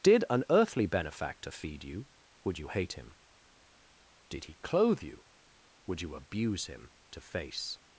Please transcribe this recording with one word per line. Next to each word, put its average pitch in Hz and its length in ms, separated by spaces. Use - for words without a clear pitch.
Did 214 260
an 123 200
earthly 165 380
benefactor 80 640
feed 73 340
you, 80 220
would 90 140
you 76 120
hate 92 240
him? 60 220
Did - 160
he 80 160
clothe 208 400
you, - 220
would 85 160
you 76 140
abuse 101 520
him 60 240
to - 80
face - 600